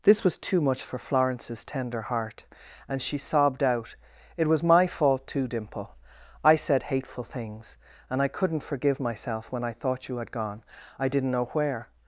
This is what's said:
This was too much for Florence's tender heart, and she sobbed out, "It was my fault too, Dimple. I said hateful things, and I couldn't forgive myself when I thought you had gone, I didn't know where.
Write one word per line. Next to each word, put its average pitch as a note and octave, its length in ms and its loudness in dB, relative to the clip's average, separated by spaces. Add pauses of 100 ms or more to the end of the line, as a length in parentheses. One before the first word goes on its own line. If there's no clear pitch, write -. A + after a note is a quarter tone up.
This G#3+ 200 6
was - 140 2
too - 240 0
much C3+ 200 0
for - 160 -10
Florence's B2+ 640 0
tender B2 380 -4
heart, A2+ 440 -4 (420)
and C3+ 140 -4
she - 160 0
sobbed C#3+ 440 2
out, B2 340 0 (400)
"It D#3+ 120 0
was D#3 160 4
my E3+ 240 6
fault C#3 400 2
too, C3+ 200 -2
Dimple. A2 520 -6 (460)
I D#3 120 8
said C#3+ 280 2
hateful C3 420 -4
things, A2 520 -10 (320)
and C3 140 0
I C#3 60 2
couldn't D#3+ 340 -2
forgive C#3 380 0
myself A#2 520 -4
when B2 120 -4
I A#2 100 -4
thought B2+ 340 -2
you B2+ 100 -6
had A#2 140 -8
gone, G#2+ 320 -4 (360)
I C3+ 100 0
didn't C3 220 0
know B2 160 0
where. C3+ 420 -2 (200)